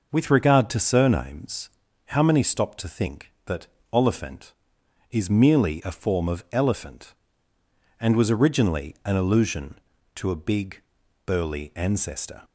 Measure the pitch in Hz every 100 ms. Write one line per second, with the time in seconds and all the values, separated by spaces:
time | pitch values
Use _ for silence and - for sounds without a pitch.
0 | _ 156 - 139 143 139 110 110 - 123
1 | 131 82 64 73 - - - _ _ _
2 | _ 143 156 156 - - 104 - 85 -
3 | 92 71 - _ - 82 - _ _ 120
4 | 127 - 69 65 - _ _ _ _ _
5 | _ 117 92 104 135 156 92 80 95 -
6 | 110 92 85 87 - 120 139 110 73 64
7 | - _ _ _ _ _ _ _ _ _
8 | 113 113 110 110 151 143 104 78 73 -
9 | 104 98 92 110 110 82 69 - _ _
10 | _ - 98 82 78 104 95 - _ _
11 | _ _ - 90 82 73 73 82 90 101
12 | - 71 - - -